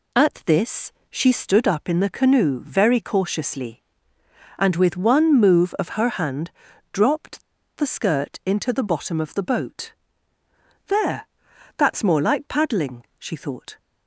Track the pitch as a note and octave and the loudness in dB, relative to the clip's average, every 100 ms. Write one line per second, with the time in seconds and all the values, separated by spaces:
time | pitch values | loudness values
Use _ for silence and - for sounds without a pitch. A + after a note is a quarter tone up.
0 | _ A#3+ D4 - - D#3+ A3+ - - _ | _ 0 0 0 0 2 0 -8 -16 _
1 | _ - B3+ A#3+ - G3+ A#3+ D#3 - E3+ | _ 0 0 0 0 2 2 -2 -2 0
2 | F#3+ - C4 C4+ D#3+ C3 - D#3 A3 B3 | 0 0 2 4 2 -2 -4 2 2 2
3 | - G3 F3+ - - - B2 A2 _ _ | 0 -2 -2 -6 -6 -8 -8 -10 _ _
4 | _ _ _ _ - - F#3+ E3 F3+ F3 | _ _ _ _ -20 -2 -2 2 0 2
5 | G3+ C#4 D#4+ C#4 G3+ F3 F3+ - E3 - | 2 2 4 6 6 4 2 -2 -6 -2
6 | A#3 - D#3 C3+ E3+ _ - _ _ G3 | -2 -2 -4 -4 -8 _ -20 _ _ 0
7 | A3+ D4+ - - _ _ _ - C#4+ - | 2 0 -6 -20 _ _ _ -6 -6 -2
8 | G3+ C#3+ C#3+ - - G3+ - A#3+ G#3 D#3+ | -2 0 -4 -6 -4 -2 -2 -2 -2 -4
9 | - D#3+ D#3+ - F#3 A#3 B2+ - - _ | -2 -4 -2 -4 -2 -4 -4 -12 -18 _
10 | _ _ _ _ _ _ _ _ _ G4+ | _ _ _ _ _ _ _ _ _ -2
11 | F#4 C3 - _ _ _ - - C#4+ - | 0 -4 -10 _ _ _ -20 -2 0 0
12 | G3+ D#3 E3+ C#4+ - C#4+ D#4 G#3 C#3 B2 | 0 2 0 -2 -4 -4 -2 -2 -4 -8
13 | _ _ - D#3+ D3+ B2+ - - _ _ | _ _ -12 -8 -8 -10 -14 -20 _ _